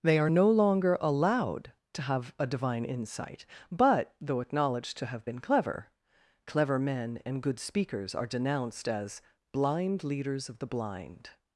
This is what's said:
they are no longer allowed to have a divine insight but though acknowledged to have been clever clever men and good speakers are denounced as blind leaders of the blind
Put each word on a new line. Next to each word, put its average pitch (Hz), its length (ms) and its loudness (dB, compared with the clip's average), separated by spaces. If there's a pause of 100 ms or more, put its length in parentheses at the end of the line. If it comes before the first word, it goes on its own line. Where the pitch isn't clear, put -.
they 160 140 6
are 151 140 4
no 180 200 6
longer 196 520 4
allowed 156 720 0 (200)
to 151 100 -6
have 131 360 -2
a 143 80 0
divine 120 380 -2
insight - 600 -8 (240)
but 226 520 4
though 139 180 0
acknowledged 127 580 0
to 123 100 -4
have 113 200 -8
been 120 140 -6
clever 208 520 0 (540)
clever 139 340 0
men 127 460 -4
and 131 180 -4
good 135 160 0
speakers 104 560 -4
are 120 120 -2
denounced 127 600 -2
as 104 340 -4 (300)
blind 165 540 0
leaders 139 440 -4
of 113 120 -14
the 139 60 -4
blind 98 640 -6 (240)